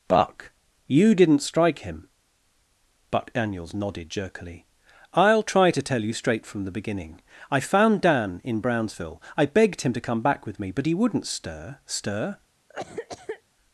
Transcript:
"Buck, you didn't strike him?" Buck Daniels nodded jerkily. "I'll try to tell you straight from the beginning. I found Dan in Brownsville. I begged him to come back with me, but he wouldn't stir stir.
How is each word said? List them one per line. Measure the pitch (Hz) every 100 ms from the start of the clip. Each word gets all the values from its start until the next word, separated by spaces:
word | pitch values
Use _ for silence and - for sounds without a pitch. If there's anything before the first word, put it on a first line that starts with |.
| _
"Buck, | 185 - - - _ _ _ -
you | 135 214
didn't | 190 170 143
strike | - - 170 147
him?" | 92 80 - _ _ _ _ _ _ _ _ _ _
Buck | 117 -
Daniels | 123 107 95 82
nodded | 98 101 90 85
jerkily. | - 92 - 87 85 _ _ _ _ _
"I'll | 170 202 220
try | 214 196 180
to | 139
tell | - 127
you | 107
straight | 117 - 113 -
from | 107
the | 98
beginning. | 101 107 101 80 78 _ - -
I | 139
found | - 196 220 202
Dan | 180 139 101 90
in | 131 110
Brownsville. | 123 117 110 - 82 - - -
I |
begged | 143 214 220 160
him | 135
to | 120 -
come | 117
back | 131 135 113
with | 101
me, | 95
but | 92 139
he |
wouldn't | 170 240 131 -
stir | - - 78 87 139
stir. | - - - 104 165 196 _ _ _ - - - - - - 415 _ _ _